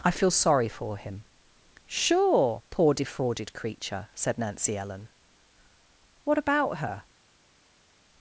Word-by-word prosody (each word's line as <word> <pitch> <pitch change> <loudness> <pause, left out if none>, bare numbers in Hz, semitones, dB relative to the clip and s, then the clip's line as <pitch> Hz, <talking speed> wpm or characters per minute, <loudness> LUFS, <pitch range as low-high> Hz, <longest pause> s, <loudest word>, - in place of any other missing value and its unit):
I 180 - +5
feel 185 +1 +2
sorry 150 -9 +5
for 105 0 -8
him." 105 0 -13 0.6
"Sure! 370 +3 +3
Poor 155 -7 +4
defrauded 125 -5 -4
creature!" 105 -2 -8
said 120 -2 -2
Nancy 110 -1 -1
Ellen. 100 +1 -9 1.2
"What 300 0 +2
about 290 -1 +1
her?" - - -7
120 Hz, 110 wpm, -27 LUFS, -, 1.2 s, I